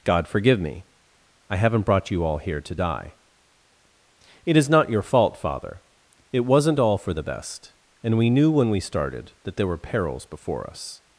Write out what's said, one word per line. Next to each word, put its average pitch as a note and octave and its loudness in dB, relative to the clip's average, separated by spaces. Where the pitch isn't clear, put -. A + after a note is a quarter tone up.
"God E2+ 2
forgive A2 2
me, E2 -8
I G2 -4
haven't A2 2
brought G2 2
you F2+ 0
all D#2 0
here D2 -6
to E2 -12
die." D#2 -4
"It E3 2
is C#3+ 6
not D#3 6
your G#2+ 2
fault, A2+ 2
father. - -8
It B2+ 0
wasn't C#3+ 2
all G#2+ 4
for - -6
the D#2 -4
best, - -12
and A2+ 0
we A#2 4
knew C#3+ 4
when C3 2
we G2+ 0
started C2+ -6
that F#2+ -10
there G2+ 0
were E2+ -4
perils D#2+ -6
before B1 -10
us." - -18